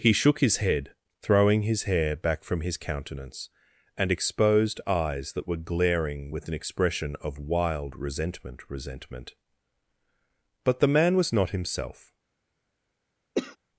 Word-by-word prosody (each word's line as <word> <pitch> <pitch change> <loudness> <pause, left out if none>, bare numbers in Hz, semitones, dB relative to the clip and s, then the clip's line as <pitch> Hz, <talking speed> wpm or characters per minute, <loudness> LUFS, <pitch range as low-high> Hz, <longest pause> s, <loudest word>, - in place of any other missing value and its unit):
He 115 -2 +7
shook 145 +8 +4
his 130 -8 +5
head, 75 -9 -1 0.3
throwing 105 +1 +5
his 110 0 0
hair 80 -6 +1
back 80 0 -2
from 85 -2 -3
his 85 +1 -3
countenance, 70 -5 -8 0.5
and - - 0
exposed 105 0 +3
eyes 75 -7 -1
that - - -6
were 85 -1 -5
glaring 80 -5 0
with 80 - -8
an 80 - -5
expression 75 -1 -2
of 75 -2 -7
wild 75 -2 -2
resentment 70 -2 -7
resentment. 65 -2 -11 1.3
But 125 0 +2
the 145 - +6
man 160 +6 +5
was 175 -8 +2
not 95 -5 +3
himself. 90 -3 -6
85 Hz, 130 wpm, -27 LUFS, 75-105 Hz, 1.3 s, He